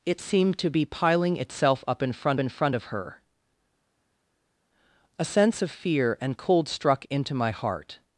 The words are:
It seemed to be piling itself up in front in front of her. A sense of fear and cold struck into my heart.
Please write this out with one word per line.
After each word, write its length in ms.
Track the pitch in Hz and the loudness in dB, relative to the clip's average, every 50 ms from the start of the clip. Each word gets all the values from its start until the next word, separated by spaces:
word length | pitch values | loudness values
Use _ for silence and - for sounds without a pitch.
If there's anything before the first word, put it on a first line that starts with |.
| _ | _
It 140 | 175 175 - | -4 -4 -4
seemed 380 | - - - 190 185 190 175 - | -4 0 2 2 4 2 2 0
to 100 | - 165 | -2 0
be 160 | 139 160 147 | 0 0 -2
piling 520 | - - - 180 165 170 175 175 180 180 | -2 -2 0 2 2 2 2 2 0 -2
itself 460 | - 127 - - - 156 139 135 - - | -2 -4 -8 -2 2 2 2 2 2 -2
up 140 | - 123 - | -6 -4 -2
in 120 | 139 127 117 | -2 -4 -4
front 260 | - - 147 139 135 | -2 -2 -2 0 0
in 120 | 135 123 | -2 -4
front 260 | - - 156 143 131 | -2 -2 -2 0 0
of 120 | 117 - | -2 -6
her. 360 | - 120 101 92 - - _ _ _ _ _ _ _ _ _ _ _ _ _ _ _ _ _ _ _ _ _ _ _ _ _ _ _ _ _ _ _ _ _ _ _ _ _ _ _ _ - | -6 -8 -8 -8 -10 -14 _ _ _ _ _ _ _ _ _ _ _ _ _ _ _ _ _ _ _ _ _ _ _ _ _ _ _ _ _ _ _ _ _ _ _ _ _ _ _ _ -6
A 60 | 160 | -6
sense 380 | - - 208 208 226 220 - | 0 4 4 4 4 4 0
of 80 | 196 160 | -4 -6
fear 480 | - - - 185 156 143 127 117 110 _ | -6 -6 -2 0 2 2 2 2 0 _
and 160 | 131 135 127 | -4 -6 -4
cold 320 | - - - 185 170 160 - | -4 2 4 4 4 4 0
struck 360 | - - - 147 135 - - _ | -6 0 2 2 2 2 0 _
into 240 | 139 143 135 - 143 | -4 -4 -2 -2 -2
my 160 | 127 117 113 | -2 -2 -2
heart. 500 | 104 - - 110 92 80 76 - - - _ _ _ | -2 -2 -4 -4 -4 -6 -10 -16 -20 -20 _ _ _